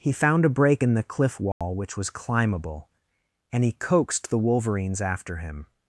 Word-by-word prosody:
He 145 - 0
found 150 +4 +4
a - - +6
break 140 +1 +4
in 120 -2 +4
the 110 -1 +1
cliff 135 -4 -1
wall 90 -2 -4
which 100 0 -7
was 100 -1 -3
climbable, 90 -11 -3 0.6
and 120 0 +1
he 115 -2 +1
coaxed 170 +2 0
the 120 - +1
wolverines 110 -5 0
after 95 -1 -4
him. 75 -1 -12
110 Hz, 185 wpm, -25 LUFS, 95-130 Hz, 0.6 s, a